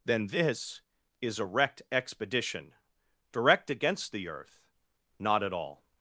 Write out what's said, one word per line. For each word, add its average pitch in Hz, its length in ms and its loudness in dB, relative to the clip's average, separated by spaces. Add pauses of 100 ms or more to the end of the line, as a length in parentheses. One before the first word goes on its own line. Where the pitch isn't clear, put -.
"Then 110 220 2
this 156 540 -2 (400)
is 113 160 -2
a 107 80 -2
wrecked 123 360 0 (100)
expedition, 110 800 -4 (580)
direct 135 380 4
against 143 420 -2
the 92 180 -6
earth?" 71 320 -12 (560)
"Not 104 260 2
at 95 100 -2
all." 73 340 -8 (140)